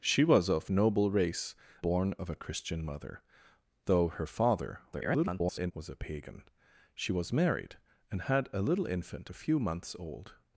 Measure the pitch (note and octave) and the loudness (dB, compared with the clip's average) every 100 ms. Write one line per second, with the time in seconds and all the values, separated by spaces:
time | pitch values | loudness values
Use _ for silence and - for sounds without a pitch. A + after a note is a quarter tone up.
0 | - - D#3+ B2 F2+ D#2+ - F#2+ A2 G#2 | 2 4 6 6 6 0 2 4 4 4
1 | G2+ G2+ F2 E2 - - - - E2+ F2+ | 2 4 2 -2 -10 -14 -20 -6 0 2
2 | F#2+ - F2 D#2+ - - - E2 D#2+ D2 | 0 -2 -8 -8 -6 -8 -6 -6 -4 -8
3 | - - _ - - _ _ _ - F2+ | -10 -14 _ -20 -20 _ _ _ 2 4
4 | E2+ - D#2+ - A#2+ G2+ A#1 - _ D#2+ | 4 0 -6 2 2 2 -2 -10 _ -6
5 | - C3 E3+ F#2 F2 - F2+ - D#2 C2+ | 0 0 0 0 -2 0 -4 -4 -12 -10
6 | - D2+ - - - _ _ _ _ - | -8 -8 -10 -16 -20 _ _ _ _ -8
7 | - F2+ F2 B2+ F3 D2 G1+ - _ _ | -2 0 0 2 2 0 -6 -18 _ _
8 | _ F2+ - C3+ B2+ G2 G#2 F#3 - F2+ | _ -6 0 0 0 -2 0 0 0 -2
9 | E2+ D2 - F2+ - D#3 G2 E2+ - - | -4 -10 -12 -8 0 0 0 -4 -8 -10
10 | E2 A#1+ - - _ | -10 -10 -14 -20 _